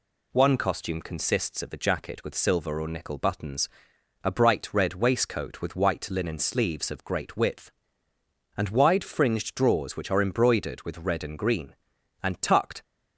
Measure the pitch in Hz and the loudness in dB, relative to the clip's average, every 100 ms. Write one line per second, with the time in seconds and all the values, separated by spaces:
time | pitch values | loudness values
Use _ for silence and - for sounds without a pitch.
0 | _ _ _ 123 135 131 95 87 - 80 | _ _ _ 4 6 4 0 -4 -4 -6
1 | - 82 - 98 - - - 76 - 90 | -6 -6 0 0 0 -8 -8 -4 -2 -2
2 | - - 78 - - 87 76 76 80 80 | -4 -10 -8 -2 2 2 0 -4 -2 -4
3 | - 73 95 - 76 67 - - _ _ | -6 -2 -2 -2 -8 -6 -6 -8 _ _
4 | _ _ 98 92 117 110 - 104 92 87 | _ _ -4 4 4 4 -2 0 0 2
5 | 120 123 - - 71 - 87 90 98 - | 0 0 -2 -4 -8 -6 -6 2 0 0
6 | - 92 85 80 - - 104 78 - 73 | -4 -4 -2 -4 -2 0 0 -2 -6 -8
7 | - 85 69 - 110 - - _ _ _ | -4 -4 -4 -2 -2 -2 -20 _ _ _
8 | _ _ _ _ _ - 101 110 147 190 | _ _ _ _ _ -4 0 4 4 4
9 | - - 135 110 - - 131 87 67 - | -2 0 2 2 -4 0 2 2 -2 -8
10 | 80 95 98 101 123 113 78 64 - 82 | 0 2 2 4 4 4 0 -6 -8 -4
11 | 85 82 76 76 107 101 67 - _ _ | -2 -2 -4 -2 0 0 -4 -18 _ _
12 | _ _ 95 92 - 190 - - _ _ | _ _ -4 -4 2 2 2 -14 _ _
13 | _ | _